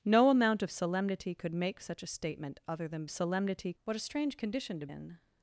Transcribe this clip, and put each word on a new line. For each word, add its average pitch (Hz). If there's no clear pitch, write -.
No 226
amount 226
of 180
solemnity 185
could 165
make 175
such -
a 175
statement 151
other 165
than 156
solemnity. 185
What 220
a 220
strange 294
condition 196
to 147
in. 151